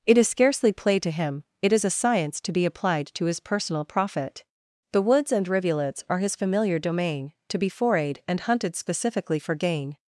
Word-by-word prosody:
It 230 +1 +8
is 235 -2 +8
scarcely 255 -4 +4
play 200 +1 +2
to 175 - -2
him, 150 -3 -4 0.2
it 200 +1 +3
is 220 -2 +4
a 195 - +1
science 185 -8 +1
to - - -4
be 180 -1 +2
applied 170 -4 -1
to 170 - -3
his 170 0 -1
personal 170 -7 -3
profit. 160 -6 -3 0.5
The 200 - +5
woods 270 +7 +3
and 200 -6 +1
rivulets 165 -7 -1
are 180 - +1
his 200 +1 -1
familiar 195 -3 0
domain, 160 -4 -3 0.2
to 200 - -2
be 195 - +1
forayed 175 - 0
and 180 0 -1
hunted 230 -7 0
specifically 180 -3 -2
for 165 +3 -3
gain. 150 -4 -3
180 Hz, 195 wpm, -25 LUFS, 160-205 Hz, 0.5 s, It